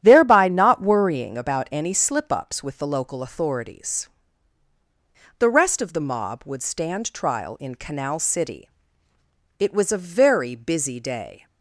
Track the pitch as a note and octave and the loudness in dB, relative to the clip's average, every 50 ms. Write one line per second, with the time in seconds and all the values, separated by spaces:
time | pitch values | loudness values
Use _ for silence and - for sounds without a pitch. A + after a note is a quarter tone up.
0 | - G#3+ B3+ D#4+ D#4+ B3 A3+ G3+ F#3+ F#3+ F3+ F3+ F#3+ A#3 A#3+ - F#3+ G3+ G#3 G#3 | 10 10 10 10 10 8 6 6 6 4 2 4 4 4 4 2 2 2 2 2
1 | G3+ F#3 D#3 B2+ A#2 G2 G#2 A#2+ A#2+ C#3+ C#3 C3 B2+ - C3+ D3+ D#3 F3 F#3+ - | 2 0 -2 -4 -6 -6 -8 -8 -4 -4 -4 -4 -4 -4 -6 -6 -6 -4 -2 -2
2 | - - C#4 D4+ D4 _ C3 F#2 - _ - - - C#3 - _ D3 C#3+ C#3+ C3+ | -2 -2 -2 -4 -2 _ -4 -4 -4 _ -12 -10 -10 -10 -8 _ -6 -4 -4 -4
3 | B2+ - C#3 B2+ B2+ B2 - - E3 D3+ C3+ B2 A2+ F#2 - - - - - - | -6 -6 -10 -12 -12 -12 -6 -6 -4 -4 -4 -6 -8 -10 -16 -14 -10 -8 -8 -8
4 | - _ _ _ _ _ _ _ _ _ _ _ _ _ _ _ _ _ _ _ | -10 _ _ _ _ _ _ _ _ _ _ _ _ _ _ _ _ _ _ _
5 | _ _ _ _ _ _ _ _ A#3 A#3 A#3+ D4 F4 F4+ - - A3+ F3 D#3+ D#3+ | _ _ _ _ _ _ _ _ 0 4 4 4 4 2 0 -4 -6 -6 -4 -6
6 | D3 C3+ B2+ A#2+ G#2 F#2+ A2+ B2+ - C#3 C#3 B2+ - - - - E3 E3 F3+ G3+ | -4 -4 -4 -4 -4 -6 -8 -10 -10 -12 -10 -10 -8 -8 -6 -6 -6 -4 -4 -6
7 | A3+ - - - - D#3 B2 A2 E2 D#2+ A2+ - C#3+ C3 B2 _ - - D3+ C#3+ | -8 -8 -8 -4 -4 -2 -2 -2 -6 -10 -12 -12 -12 -12 -12 _ -12 -10 -8 -6
8 | C3+ C3+ D3+ E3 - - - F3 D#3+ C3+ F#2+ C2+ - _ _ _ _ _ _ _ | -4 -6 -6 -4 -4 -4 -2 -2 -4 -4 -6 -14 -18 _ _ _ _ _ _ _
9 | _ _ _ _ _ _ _ _ _ _ _ _ G3+ - - G#3 G3+ - G#3+ F#3+ | _ _ _ _ _ _ _ _ _ _ _ _ -4 -2 0 0 0 0 -2 -6
10 | F3+ F3 E3+ A3 C4+ C#4+ B3+ F3+ B2+ B2 B2 A#2 A#2 - E3 D#3+ C3+ C#3 B2 B2 | -6 -6 2 4 4 4 4 2 -2 -4 -8 -8 -4 -4 -2 -2 -2 -6 -8 -8
11 | A#2+ C3+ B2 A2+ F#2+ A1 - - _ _ _ _ | -8 -8 -8 -8 -8 -12 -16 -20 _ _ _ _